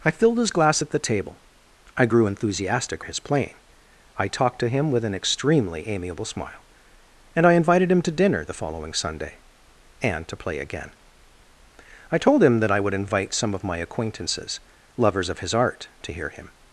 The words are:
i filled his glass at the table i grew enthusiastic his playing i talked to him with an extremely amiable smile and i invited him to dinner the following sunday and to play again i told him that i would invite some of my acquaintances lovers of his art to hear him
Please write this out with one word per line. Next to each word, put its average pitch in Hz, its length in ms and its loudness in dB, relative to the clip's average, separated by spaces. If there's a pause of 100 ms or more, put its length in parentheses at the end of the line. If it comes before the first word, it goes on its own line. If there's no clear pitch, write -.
i 160 60 4
filled 226 300 2
his 233 100 0
glass 156 320 2
at 147 120 -4
the 151 60 -2
table - 440 -4 (560)
i 127 80 6
grew 113 200 6
enthusiastic 101 800 -4
his - 180 -10
playing 143 340 -2 (640)
i 98 100 -2
talked 123 320 -2
to 120 100 0
him 143 220 0
with 117 140 0
an 101 100 -4
extremely 113 720 0
amiable 92 380 -6
smile - 400 -10 (680)
and 170 140 4
i 175 60 8
invited 175 360 4
him 180 140 4
to - 80 -2
dinner 151 340 2
the - 80 -10
following 80 400 -8
sunday 78 420 -6 (680)
and 82 240 -2
to - 80 -10
play 80 240 -6
again 71 320 -10 (1200)
i 165 80 0
told 269 240 6
him 120 160 6
that 107 140 2
i 101 80 4
would 98 140 0
invite 98 380 -2
some 104 220 -2
of 90 80 -8
my 90 140 -4
acquaintances - 840 -6 (380)
lovers 95 320 2
of - 100 -6
his 92 160 -6
art 117 320 0 (160)
to - 100 -12
hear 80 180 -8
him 78 200 -18 (220)